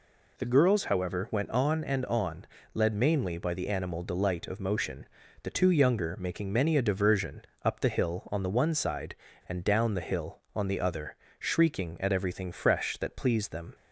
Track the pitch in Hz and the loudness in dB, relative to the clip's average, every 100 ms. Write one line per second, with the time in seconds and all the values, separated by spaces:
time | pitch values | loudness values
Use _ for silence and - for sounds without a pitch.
0 | _ _ _ _ 120 123 175 202 - 95 | _ _ _ _ 2 4 6 2 2 0
1 | 90 92 104 107 104 123 143 160 - 135 | 0 -2 -2 -2 0 0 0 0 -2 -4
2 | 123 113 92 82 - - - - 110 104 | 0 0 0 -4 -16 -20 -8 0 0 2
3 | 135 160 95 85 87 87 90 98 92 87 | 2 2 0 -2 -2 -2 -2 -2 -2 -4
4 | 87 90 98 87 - 95 95 104 - 67 | -2 0 0 0 -6 -4 -2 -2 -2 -8
5 | - - - - - - 185 165 131 113 | -14 -20 -20 -12 -8 2 2 6 4 2
6 | 85 92 90 - 98 107 156 151 113 98 | -2 -2 -6 -4 -2 0 2 2 2 2
7 | 104 104 82 71 - _ 113 - 127 - | 4 4 0 -10 -18 _ -2 0 0 2
8 | 87 90 - 104 95 107 156 156 85 73 | 0 -2 -4 -2 0 2 2 0 -2 -4
9 | 78 - - - - 90 95 107 117 98 | -8 -12 -20 -20 -8 -2 2 4 2 0
10 | - 90 80 - _ 113 101 95 90 82 | -2 -4 -4 -12 _ -4 -2 0 0 -2
11 | 73 - _ _ - - 165 - 85 85 | -8 -14 _ _ -4 2 2 2 -6 -4
12 | 98 95 95 - 92 - 123 95 - - | 0 0 0 -4 -6 0 0 2 -2 -4
13 | - - 123 113 101 85 82 - _ | -6 -2 0 0 -2 -8 -10 -16 _